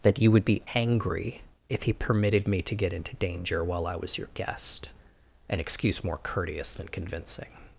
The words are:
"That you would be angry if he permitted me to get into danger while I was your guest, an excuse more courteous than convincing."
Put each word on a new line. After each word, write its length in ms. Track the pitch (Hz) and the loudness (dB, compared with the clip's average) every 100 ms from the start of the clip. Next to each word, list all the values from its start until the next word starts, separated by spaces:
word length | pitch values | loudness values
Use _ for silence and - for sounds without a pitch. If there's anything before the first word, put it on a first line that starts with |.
"That 160 | 104 101 | 4 6
you 120 | 113 | 6
would 140 | 110 | 6
be 180 | 107 101 - | 4 0 0
angry 680 | 120 117 117 113 98 113 - - _ _ | 0 2 2 2 -2 -6 -10 -20 _ _
if 160 | 110 | -2
he 100 | - | -2
permitted 540 | - - 107 104 104 101 | 0 0 2 4 2 2
me 140 | 95 | 0
to 120 | - | -2
get 200 | 104 95 | -2 -2
into 220 | 90 85 - | -2 -8 -4
danger 480 | 92 87 87 82 | -4 -4 -4 -2
while 220 | 85 87 85 | 0 -2 -2
I 100 | 87 | -4
was 220 | - - | -2 -2
your 120 | - | -2
guest, 560 | - - - - - - - - _ _ _ - | -6 -6 -4 -2 -2 -6 -16 -20 _ _ _ -6
an 120 | 95 | -4
excuse 440 | - - 110 - | 0 2 2 0
more 140 | 95 80 | -4 -4
courteous 560 | - - 90 78 85 | -4 -4 -4 0 0
than 140 | - - | -2 -6
convincing." 600 | - 85 85 - - - - - | -8 -6 -6 -4 -6 -6 -18 -20